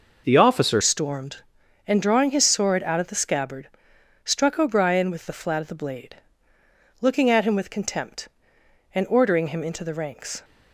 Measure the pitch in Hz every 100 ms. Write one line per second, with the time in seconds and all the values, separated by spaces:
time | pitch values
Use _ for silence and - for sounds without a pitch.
0 | _ _ - 135 233 - 127 110 - -
1 | 147 143 135 - _ _ _ _ - 208
2 | 196 233 277 277 - - 196 185 - 165
3 | 175 202 - 147 131 135 - _ _ _
4 | _ _ - - 285 294 302 208 185 180
5 | 185 170 - - 180 156 160 160 143 127
6 | - - _ _ _ _ _ _ _ _
7 | 254 262 254 226 208 202 190 208 190 165
8 | 123 - - _ _ _ _ _ _ 190
9 | 190 240 240 170 160 165 156 165 165 156
10 | 151 120 - - _ _ _